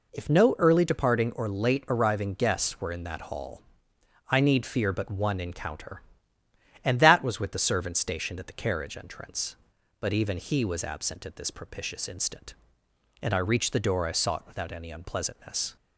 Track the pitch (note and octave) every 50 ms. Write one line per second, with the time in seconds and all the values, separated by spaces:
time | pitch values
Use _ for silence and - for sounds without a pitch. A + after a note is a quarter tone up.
0 | _ _ - - - - D3 E3+ A3 C4 - - F3+ D#3+ E3 - C#3 - D#3+ -
1 | - B2 A#2+ A2+ A2+ A#2+ - - A#2 G#2 G2+ G2 G#2+ A#2+ C3 C#3 - - B2+ A2+
2 | A#2 G#2+ G#2+ G2+ G2+ G2+ F#2+ - B2 A2 F#2 - - - - - - E2+ F2 F2
3 | E2+ E2+ D#2+ D#2 - - - C#2+ C2+ - - - _ _ _ _ _ _ _ _
4 | _ _ _ _ _ - C3+ C3+ C#3 C#3+ C#3 B2+ A#2 - - B2+ A2 G2 F#2 -
5 | G2 - G2+ F#2+ G2+ G#2 G2+ F#2 F2 F2 D#2+ - - E2 D#2 - - - G2 -
6 | - - - _ _ _ _ _ _ _ _ _ _ _ _ - _ C#3 B2 A#2+
7 | D3+ D#3 F3 - - B2+ G#2 - G#2 F#2+ - - - - A2 F#2 F2 F#2 F2 -
8 | - - F2 D#2+ - - F2+ F2 F2 - - - - A#2 F#2+ D#2+ C#2+ - - -
9 | - - - - - - - - - - - _ _ _ _ _ _ _ _ _
10 | - G2+ G2+ A2 A2 G2+ F#2 E2+ - - D3+ C#3+ A#2 F#2+ E2+ F2 - D#2+ D2+ D2
11 | - - - - - - - - C#2+ - - - - _ - - - - - -
12 | - - F#2 - - - - - - - - _ _ _ _ _ _ _ _ _
13 | _ _ _ _ - G#2+ G2+ F#2 F#2 G2 A#2 A#2+ - - - B2 G2 G#2 F#2 F2+
14 | E2+ E2 E2 - - - D#2+ - - - - - F2 E2 F2+ E2+ E2 E2 D2+ D#2+
15 | E2+ - - F#2+ F2 - - _ - - - - - - - _ _ _ _